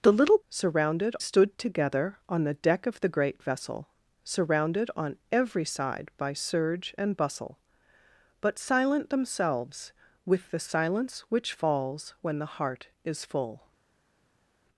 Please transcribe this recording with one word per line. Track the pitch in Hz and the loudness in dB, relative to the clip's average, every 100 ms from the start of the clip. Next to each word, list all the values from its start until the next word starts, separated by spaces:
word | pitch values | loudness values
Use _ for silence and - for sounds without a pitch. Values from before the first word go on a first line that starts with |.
The | 220 | 6
little | 208 294 427 _ | 6 6 6 _
surrounded | - 185 156 151 165 208 - | -4 0 2 2 0 -2 -4
stood | - 196 202 - | 2 4 4 2
together | 240 175 143 135 175 - - | -4 0 0 0 -2 -6 -4
on | 170 | 0
the | 147 | 0
deck | 143 165 180 | 2 2 2
of | 247 - | -2 -2
the | 185 | 0
great | 151 143 - | 2 0 -2
vessel, | - 131 - 117 - _ _ _ | -4 -4 -4 -10 -10 _ _ _
surrounded | - - 165 156 156 185 - | -6 -2 2 2 2 0 -2
on | - 151 - _ | -4 -6 -8 _
every | 233 247 185 | 0 0 -2
side | 156 - 135 - 147 _ | -4 -4 -4 -4 -10 _
by | 139 | -6
surge | 143 - 170 160 175 - - | -4 -2 0 0 -2 -6 -4
and | 202 196 | -4 0
bustle, | 143 - - - _ _ _ _ _ _ _ _ | -2 -2 -12 -12 _ _ _ _ _ _ _ _
but | 208 208 | -4 -4
silent | - 262 269 294 - | 0 2 4 0 0
themselves | 269 254 - 175 123 127 - - _ _ _ - | -2 -2 0 0 0 -4 -12 -18 _ _ _ 0
with | 185 - | 0 0
the | 165 | -6
silence | - 165 160 202 254 - - | -2 0 0 0 -4 -8 -2
which | 233 - | -2 -2
falls | - 160 143 135 151 - - | -2 0 0 -2 -8 -14 -8
when | 170 151 | -4 -4
the | 151 - | -6 -4
heart | 139 127 - _ | -4 -4 -14 _
is | 165 151 | -8 -8
full. | - 147 117 107 _ _ _ _ _ _ _ _ _ _ _ | -4 -4 -4 -8 _ _ _ _ _ _ _ _ _ _ _